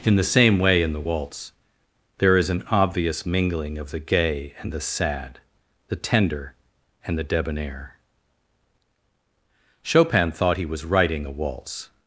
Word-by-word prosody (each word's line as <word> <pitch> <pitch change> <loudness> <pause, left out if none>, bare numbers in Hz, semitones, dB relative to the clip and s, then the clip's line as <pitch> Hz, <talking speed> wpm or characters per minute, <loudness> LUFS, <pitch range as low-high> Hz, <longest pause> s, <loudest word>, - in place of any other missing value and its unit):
In 110 -2 +4
the 95 - +3
same 105 +2 +6
way 95 -2 +5
in 80 -2 -1
the 75 +1 -7
waltz, 80 -4 -6 0.7
there 95 -1 +6
is 90 - +2
an 90 -1 -2
obvious 90 -4 +1
mingling 85 -4 -2
of 75 -1 -10
the 80 - -6
gay 75 -2 -1
and - - -7
the - - -6
sad, 70 -3 -4 0.5
the - - -4
tender 85 - -1 0.5
and 85 - -3
the 80 - -3
debonair. 75 -3 -5 1.9
Chopin 160 - +4
thought 90 +2 0
he 90 -4 -5
was 80 0 -7
writing 80 -5 +2
a 70 - -10
waltz. 70 -3 -8
80 Hz, 150 wpm, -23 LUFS, 75-95 Hz, 1.9 s, same